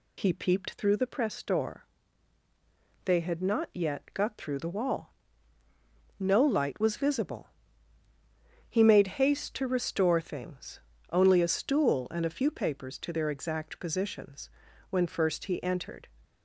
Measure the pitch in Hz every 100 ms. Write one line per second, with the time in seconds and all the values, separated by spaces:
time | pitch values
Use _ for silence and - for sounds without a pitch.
0 | _ - 196 175 - 190 - - 202 208
1 | 254 - 220 - - 175 131 - _ _
2 | _ _ _ _ _ _ _ _ _ _
3 | - 175 165 165 185 226 330 180 160 143
4 | - - 214 - - 143 165 190 262 202
5 | - _ _ _ _ _ _ _ _ _
6 | _ _ 190 202 294 180 139 - 220 220
7 | 277 269 180 117 - _ _ _ _ _
8 | _ _ _ _ _ _ _ 226 220 208
9 | 196 - 277 277 - - 254 247 - -
10 | 180 170 - 143 120 135 - - _ _
11 | - 180 190 180 170 - - 285 285 139
12 | 123 170 165 - 285 - 185 139 131 -
13 | - 160 151 139 - 156 151 - 170 185
14 | 196 - - 139 - - - - - 185
15 | 175 - 160 - - 185 180 185 - -
16 | - - _ _